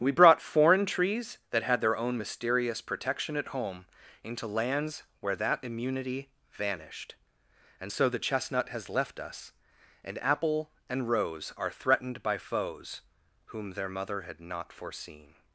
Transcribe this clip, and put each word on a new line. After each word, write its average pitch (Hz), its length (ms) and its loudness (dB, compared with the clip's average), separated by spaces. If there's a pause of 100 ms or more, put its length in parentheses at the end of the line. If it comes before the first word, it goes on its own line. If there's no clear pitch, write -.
We 131 100 2
brought 160 300 10
foreign 180 460 6
trees 208 500 -2 (140)
that 117 100 2
had 123 180 2
their 113 160 4
own 123 220 -2
mysterious 117 640 -2
protection - 560 -4
at 147 140 -4
home 98 340 -4 (400)
into 113 240 -8
lands 131 560 -2 (160)
where 98 160 0
that 110 240 0
immunity 127 680 -4 (240)
vanished, 92 640 -6 (640)
and 98 120 -8
so 131 200 0
the 120 100 -4
chestnut 131 500 -2
has 113 200 -8
left 120 300 -2
us, - 340 -14 (500)
and 104 180 -8
apple 151 480 0 (200)
and 127 180 -2
rose 90 480 0
are 95 160 -4
threatened 127 500 0
by 104 140 0
foes 90 680 -6 (420)
whom 104 260 -8
their 95 180 -6
mother 95 320 -6
had 85 200 -12
not 85 320 -8
foreseen. 76 600 -12 (180)